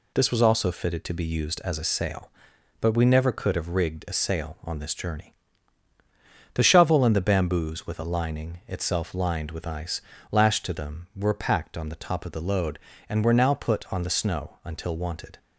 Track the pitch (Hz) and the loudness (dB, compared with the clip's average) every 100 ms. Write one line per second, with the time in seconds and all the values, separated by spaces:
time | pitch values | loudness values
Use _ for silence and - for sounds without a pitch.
0 | _ - 131 117 113 113 95 - 90 82 | _ -2 0 4 4 4 0 -2 -4 -4
1 | - 85 82 80 78 - 92 73 73 - | -4 -4 -2 -2 -4 -6 -6 -4 -4 -4
2 | 85 - - _ - _ _ _ 117 113 | -4 -6 -16 _ -20 _ _ _ 0 4
3 | 123 131 131 - 104 85 82 90 85 80 | 6 6 4 0 -2 0 0 0 0 -2
4 | - - - 87 73 - - 78 73 - | -8 -6 -2 -2 -4 -10 -8 -6 -6 -6
5 | 87 76 - _ _ _ _ _ _ _ | -6 -8 -12 _ _ _ _ _ _ _
6 | _ _ _ - _ - 120 180 156 156 | _ _ _ -20 _ 2 6 8 8 6
7 | 123 101 90 98 90 90 80 80 - 80 | 6 4 4 2 2 0 -2 -6 -10 -8
8 | 82 85 82 78 80 85 - 90 - 87 | -4 -2 -2 -6 -8 -12 -10 -8 -2 -2
9 | 82 90 90 80 78 80 82 78 78 - | -2 -4 -2 -2 -4 -6 -8 -8 -8 -10
10 | - - - 107 107 - - 80 76 78 | -10 -20 -2 4 4 4 -4 -6 -6 -8
11 | 87 98 104 104 - 92 - - 80 76 | -12 -2 -2 0 0 -2 -2 -8 -8 -8
12 | - 92 87 80 87 98 80 73 - - | -6 -6 -4 -6 -2 0 -2 -6 -16 -20
13 | - 107 113 117 127 139 - 107 - 92 | -4 0 4 4 4 2 0 -2 -2 -4
14 | 87 - 104 80 73 - 85 80 87 82 | -2 -2 -2 -2 -6 -12 -10 -6 -6 -4
15 | 87 82 - - _ | -4 -6 -12 -20 _